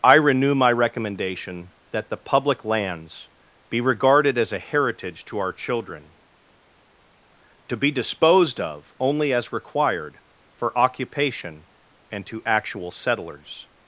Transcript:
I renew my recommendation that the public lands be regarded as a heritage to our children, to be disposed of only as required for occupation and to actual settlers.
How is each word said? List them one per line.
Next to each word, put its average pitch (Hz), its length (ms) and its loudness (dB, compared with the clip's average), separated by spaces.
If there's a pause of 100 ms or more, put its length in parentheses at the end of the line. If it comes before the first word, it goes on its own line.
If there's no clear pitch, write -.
I 127 120 10
renew 143 400 4
my 127 160 4
recommendation 98 1000 -4 (180)
that 107 180 -6
the 107 80 -6
public 139 480 -2
lands 95 640 -4 (400)
be 117 100 -4
regarded 131 560 2
as 117 160 0
a 101 60 -4
heritage 110 680 -4
to 113 120 -10
our 92 160 -4
children, 85 600 -8 (1500)
to 120 100 -2
be 139 140 0
disposed 160 680 2
of 76 400 -8
only 147 320 0
as 123 220 -2
required 104 680 -4 (340)
for 117 240 -4
occupation 120 880 -2 (440)
and 101 140 -8
to 113 220 -10
actual 107 440 -2
settlers. 82 800 -6 (180)